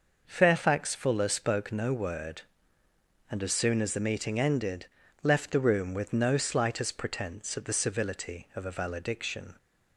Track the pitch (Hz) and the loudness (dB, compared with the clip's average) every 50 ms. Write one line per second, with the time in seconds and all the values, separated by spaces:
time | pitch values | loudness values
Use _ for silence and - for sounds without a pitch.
0 | _ _ _ _ _ - - - 185 175 170 - - 165 147 - - - - - | _ _ _ _ _ -16 2 6 6 6 6 6 4 4 2 4 0 -6 -8 0
1 | - 135 117 104 104 101 - - - 117 107 104 101 - 110 107 110 123 131 120 | 0 2 2 4 2 0 0 0 0 0 0 0 0 -2 -4 -2 0 0 -2 -2
2 | 104 90 85 78 78 80 80 - - _ _ _ _ _ _ _ _ _ _ _ | -2 -4 -4 -4 -6 -8 -10 -12 -16 _ _ _ _ _ _ _ _ _ _ _
3 | _ _ _ _ _ _ 120 101 98 92 - - - 117 117 113 107 101 - 101 | _ _ _ _ _ _ -6 -4 -2 -2 0 2 2 2 2 2 0 0 -2 -2
4 | 104 107 110 104 - 113 107 117 127 151 147 127 110 98 92 90 - - _ _ | 0 0 0 -2 -2 -4 -2 0 2 2 2 2 0 -2 -6 -6 -12 -18 _ _
5 | _ _ _ _ - 147 147 143 - - - 139 131 123 104 98 92 90 92 98 | _ _ _ _ 2 2 2 2 2 0 0 4 4 4 4 4 2 -2 -2 -4
6 | 104 - - 117 120 123 139 139 - - - 135 117 113 - - 123 - - - | -2 0 2 2 4 4 2 2 0 0 0 2 0 0 0 -2 -4 -6 -4 -6
7 | - 107 - - 107 85 87 107 - - - 120 110 - 107 - - 117 101 113 | -6 -6 -4 -4 -6 -6 -8 -10 -10 -8 -8 -6 -4 -4 -2 0 0 0 0 0
8 | 107 98 92 - - - 87 87 - _ - 98 92 92 87 - 90 87 87 85 | -2 -2 -4 -6 -8 -10 -10 -12 -14 _ -10 -8 -8 -6 -4 -4 -4 -4 -4 -4
9 | 85 - 117 - - - - - 92 95 - _ _ _ _ _ _ _ _ | -4 -4 -4 -4 -6 -8 -6 -8 -10 -14 -18 _ _ _ _ _ _ _ _